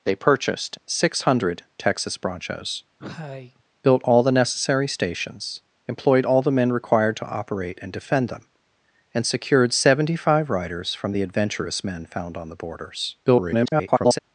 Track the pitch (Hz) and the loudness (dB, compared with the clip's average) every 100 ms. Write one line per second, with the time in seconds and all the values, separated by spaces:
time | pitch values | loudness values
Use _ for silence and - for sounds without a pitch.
0 | - 98 - 135 - 92 - - - - | -2 2 2 2 0 -4 -8 -12 -8 -2
1 | 170 - - 127 95 87 _ - - - | -2 0 0 2 0 -4 _ -4 -2 -2
2 | - - - 87 - 82 - - _ _ | -6 -6 -8 -8 -10 -10 -10 -12 _ _
3 | 104 - 151 135 123 _ _ _ 135 127 | -16 -14 -14 -14 -18 _ _ _ 4 4
4 | - 120 131 127 120 - - 135 139 - | 6 4 6 2 2 -2 -2 0 -2 -2
5 | 92 82 - 101 - - _ _ - 117 | -4 -4 -8 -10 -12 -14 _ _ -10 -2
6 | 143 131 127 131 143 135 123 120 - 113 | 4 4 4 2 4 2 2 0 2 2
7 | 107 110 - 113 104 101 87 90 98 87 | 2 -2 -8 -8 -6 -6 -6 -10 -10 -12
8 | - 139 120 - _ _ _ _ _ _ | -2 0 0 -6 _ _ _ _ _ _
9 | _ 120 110 - - 139 123 - 147 135 | _ -4 -4 -6 2 4 4 4 4 4
10 | 156 165 - 156 147 95 87 87 92 - | 2 0 2 2 2 -4 -4 -6 -8 -6
11 | 101 101 95 107 104 - 82 - 101 87 | -4 -2 -2 -2 -2 -2 -6 -6 -6 -8
12 | 82 95 87 85 82 82 85 80 - - | -8 -8 -8 -10 -12 -10 -12 -10 -12 -8
13 | - - - 123 87 113 120 156 - 123 | -10 -2 4 4 4 0 0 0 2 2
14 | 104 - _ | 4 2 _